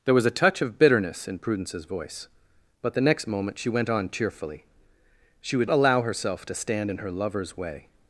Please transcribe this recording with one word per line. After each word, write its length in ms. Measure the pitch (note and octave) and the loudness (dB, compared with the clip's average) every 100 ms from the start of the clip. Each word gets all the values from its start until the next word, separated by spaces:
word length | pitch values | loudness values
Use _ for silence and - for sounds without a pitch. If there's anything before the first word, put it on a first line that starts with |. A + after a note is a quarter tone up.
There 80 | - | 6
was 120 | B2+ | 4
a 60 | A#2 | 4
touch 300 | - F#3 - | 4 2 4
of 180 | C3+ G#2 | -6 4
bitterness 480 | D3+ A#2+ F2+ - - | 6 6 2 -8 -10
in 120 | F#2+ | -8
Prudence's 460 | - G2+ F2+ F2 | -4 -4 -4 -10
voice. 420 | D#2+ F#2 D2+ - - _ _ _ _ _ | -8 -10 -8 -14 -18 _ _ _ _ _
But 140 | A#2+ | -4
the 60 | C3 | 2
next 260 | C#3 D3+ - | 2 2 -2
moment 320 | G2+ G2+ - | -4 -4 -4
she 100 | B2 | -4
went 200 | A#2 A#2 | -2 -2
on 200 | A2 F#2+ | -2 -2
cheerfully. 560 | - G#2+ - D#2 D2+ _ _ _ _ _ _ _ _ | -4 -6 -4 -12 -12 _ _ _ _ _ _ _ _
She 140 | - | -4
would 140 | C3 A#2 | 0 2
allow 320 | D3+ C#3 B2+ | 4 6 4
herself 420 | A#2 G2+ G#2 F2+ - | 0 -4 -4 -4 -8
to 80 | |
stand 360 | F#2 - G#2+ G#2 | -8 -4 -2 -2
in 100 | F#2 | -6
her 140 | G#2 | -6
lover's 440 | F2+ G#2 G2+ F2+ - | -4 -4 -4 -6 -8
way. 320 | F2 C#2+ _ _ | -8 -10 _ _